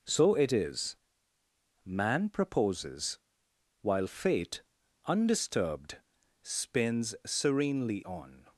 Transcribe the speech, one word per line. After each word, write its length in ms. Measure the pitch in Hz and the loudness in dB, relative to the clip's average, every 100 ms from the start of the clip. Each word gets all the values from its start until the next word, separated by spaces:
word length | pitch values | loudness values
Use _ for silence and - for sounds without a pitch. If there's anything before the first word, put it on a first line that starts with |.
So 300 | - - 170 | -2 4 6
it 180 | 170 139 | 6 4
is: 440 | 120 78 62 - - _ _ _ _ _ _ _ _ | 2 0 -4 -8 -10 _ _ _ _ _ _ _ _
man 440 | 98 95 104 143 208 | -6 0 2 2 0
proposes, 880 | - 190 147 104 90 71 67 - - _ _ _ _ _ _ | 0 0 2 2 0 -8 -8 -8 -8 _ _ _ _ _ _
while 260 | 107 98 95 | 0 0 0
fate, 540 | - 190 127 85 - _ _ _ _ | -2 0 0 -2 -10 _ _ _ _
undisturbed, 960 | - 190 226 110 - 117 85 73 71 - _ _ _ _ | -2 0 2 0 0 -2 -2 -4 -10 -18 _ _ _ _
spins 760 | - - - 123 117 117 113 104 | -8 -8 -2 0 0 0 -4 -8
serenely 800 | - - 147 139 143 139 120 101 | -6 -2 2 2 0 0 -2 -4
on. 400 | 95 87 65 65 67 | -6 -10 -12 -20 -20